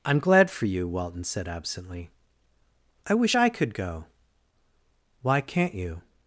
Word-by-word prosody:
"I'm 145 +1 +2
glad 190 +3 +7
for 120 - -5
you," 90 -3 -2
Walton 90 0 -6
said 90 +2 -5
absently. 85 +1 -9 1.0
"I - - +2
wish 225 +1 +3
I 240 -1 +5
could 200 - -3
go." 85 -5 -8 1.2
"Why 135 +2 +2
can't 175 +5 -2
you?" 85 -2 -9
95 Hz, 145 wpm, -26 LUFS, -, 1.2 s, glad